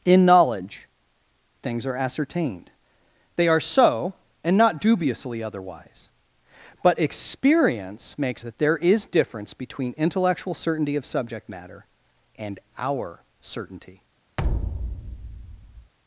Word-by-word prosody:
In 185 +1 +8
knowledge, 170 - +4 0.7
things 120 +1 -5
are 130 -1 -3
ascertained; 135 - -4 0.6
they 175 -1 +3
are 160 -1 +5
so 195 - +3 0.3
and 175 +4 +3
not 225 -8 +4
dubiously 140 - 0
otherwise. 100 -4 -12 0.7
But 180 -2 +5
experience 160 - +1
makes 130 -5 -3
that 120 -1 -12
there 155 +2 +2
is 190 +6 +3
difference 110 -10 -1
between 130 0 -7
intellectual 180 +2 0
certainty 155 -4 -2
of 145 - -3
subject 115 -5 -5
matter - - -15 0.5
and 105 -3 -9 0.2
our - - -5 0.2
certainty. 95 0 -13
150 Hz, 105 wpm, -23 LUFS, 115-180 Hz, 0.7 s, In